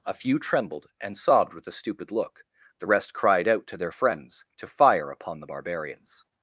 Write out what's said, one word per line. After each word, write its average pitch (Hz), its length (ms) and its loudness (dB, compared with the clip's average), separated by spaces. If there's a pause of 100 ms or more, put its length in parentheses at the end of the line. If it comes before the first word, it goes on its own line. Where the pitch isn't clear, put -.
A - 80 -6
few 131 260 -2
trembled 98 480 -4 (120)
and 101 160 -10
sobbed 113 380 4
with 82 140 -16
a - 40 -10
stupid - 400 -8
look; 107 320 -4 (360)
the 90 80 -8
rest 101 260 2
cried 95 360 2
out 110 180 0
to - 120 -14
their 85 140 -6
friends 80 540 -2 (120)
to - 100 -16
fire 92 440 4
upon 78 300 -12
the 73 60 -16
Barbarians. 71 800 -10 (180)